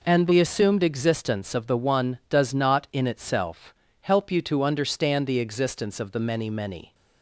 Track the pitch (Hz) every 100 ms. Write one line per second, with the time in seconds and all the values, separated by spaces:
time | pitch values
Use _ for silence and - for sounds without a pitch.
0 | - 175 175 175 170 - 202 202 175 135
1 | 156 156 - 104 95 123 113 120 131 135
2 | 127 123 _ 147 127 135 135 139 - 139
3 | 127 113 - 113 87 82 - _ _ _
4 | - 196 202 175 - 147 139 147 139 -
5 | 147 143 135 127 113 107 131 - 107 -
6 | 104 113 113 113 110 107 104 87 - _
7 | _ _